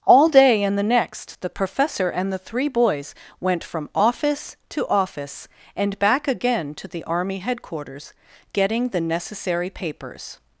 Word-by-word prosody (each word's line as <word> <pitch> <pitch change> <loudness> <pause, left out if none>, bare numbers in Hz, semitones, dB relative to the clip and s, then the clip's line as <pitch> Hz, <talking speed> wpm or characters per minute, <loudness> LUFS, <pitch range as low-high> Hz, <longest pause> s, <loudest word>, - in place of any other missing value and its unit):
All 290 +6 +9
day 270 -8 +7
and 200 0 +1
the 205 +2 0
next 240 -1 -1
the 180 - -4
Professor 195 - -1
and 190 +2 -2
the 190 - -3
three 245 +9 -2
boys 230 - +1 0.3
went 180 -2 0
from 155 -3 -7
office 285 +7 +1
to 305 - -3
office 150 -8 -2 0.3
and 200 0 -2
back 255 +9 +3
again 245 - 0
to - - -10
the 170 - -8
army 180 +3 -2
headquarters, 160 - -7 0.4
getting 220 +5 +1
the 180 -6 -1
necessary 175 +1 -2
papers. 170 -5 -9
195 Hz, 155 wpm, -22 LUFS, 175-245 Hz, 0.4 s, All